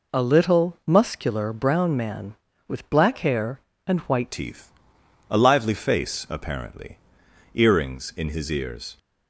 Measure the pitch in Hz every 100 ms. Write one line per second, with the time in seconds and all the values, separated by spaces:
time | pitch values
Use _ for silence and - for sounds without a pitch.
0 | _ 135 123 156 175 170 175 175 - 185
1 | 240 - 131 107 107 113 131 165 180 135
2 | 113 104 101 - _ _ - 135 - 147
3 | 190 - 156 120 110 135 _ _ - 180
4 | - 127 123 - 64 - - _ _ _
5 | _ _ _ 107 123 139 110 104 - 101
6 | 64 - - 78 - 69 55 50 - -
7 | _ _ _ _ _ - 113 90 67 65
8 | - - 78 80 71 73 64 58 - -
9 | _ _